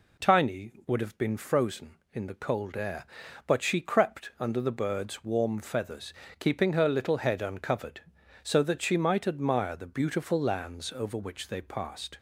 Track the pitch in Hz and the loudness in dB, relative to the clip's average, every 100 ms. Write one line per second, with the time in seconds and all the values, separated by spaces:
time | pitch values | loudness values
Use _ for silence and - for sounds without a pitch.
0 | _ _ - 185 131 92 107 - - 120 | _ _ 6 6 6 -2 -10 -12 -2 0
1 | 110 - 110 107 - 147 117 - 80 82 | -2 -2 -2 -2 2 2 2 -2 -16 -20
2 | _ 123 95 98 - 110 101 90 104 78 | _ -8 -8 -8 -2 -2 -2 -6 -6 -6
3 | - - - - - 135 - 180 - - | -10 -18 -18 -18 0 0 2 -2 4 4
4 | - - - _ 120 117 127 117 101 98 | 4 0 -18 _ -2 0 -2 -2 -2 -2
5 | 101 - 110 113 113 107 - 120 104 76 | -4 -10 -2 0 2 -2 -2 -4 -4 -10
6 | - - - - 156 147 190 165 156 135 | -14 -16 -20 -2 0 2 2 4 4 2
7 | 143 151 131 101 101 95 - 120 76 - | 2 2 2 0 -4 -6 -2 -2 -2 -14
8 | - _ _ - - 151 147 160 - 175 | -20 _ _ -14 2 4 4 0 2 2
9 | 160 196 - 147 139 127 95 82 87 131 | 4 2 0 0 2 2 0 -4 -6 -2
10 | 151 165 - 165 135 92 85 87 - 127 | 0 -2 0 0 2 0 -4 -8 -10 -4
11 | 107 110 95 - - 95 - - 80 - | -4 -4 -8 -10 -8 -8 -6 -8 -8 -10
12 | - - | -14 -12